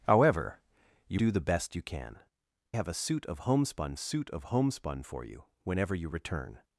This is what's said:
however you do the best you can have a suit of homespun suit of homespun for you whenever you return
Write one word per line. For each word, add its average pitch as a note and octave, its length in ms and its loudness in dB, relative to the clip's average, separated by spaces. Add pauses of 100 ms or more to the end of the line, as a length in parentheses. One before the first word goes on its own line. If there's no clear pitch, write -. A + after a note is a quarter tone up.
however G#2+ 580 6 (460)
you F2+ 120 0
do A2+ 140 6
the G2+ 100 2
best E2+ 340 0
you F2 80 -4
can B1 360 -10 (520)
have G2+ 180 -2
a E2+ 60 -6
suit - 320 -2
of - 140 -6
homespun B2 560 0
suit - 340 -6
of E2 140 -8
homespun A#2 580 0
for A#1+ 220 -10
you A1 200 -16 (180)
whenever F#2+ 320 -2
you E2 140 -4
return C#2+ 520 -6 (180)